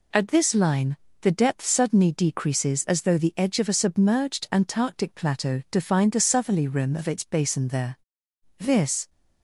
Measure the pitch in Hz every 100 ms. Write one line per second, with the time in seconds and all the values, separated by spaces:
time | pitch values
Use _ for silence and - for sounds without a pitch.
0 | _ 208 208 320 311 220 175 139 135 143
1 | - - 196 165 247 - - - 247 202
2 | 175 151 170 - 151 139 143 139 - 180
3 | 185 170 165 - 190 - 208 196 202 175
4 | 196 240 277 - - 196 190 220 254 -
5 | 185 - 156 139 139 131 - 190 - 185
6 | 208 226 - 254 240 185 139 139 131 151
7 | 160 151 - 165 143 139 131 131 123 131
8 | _ _ _ _ _ _ 233 254 139 -
9 | - _ _ _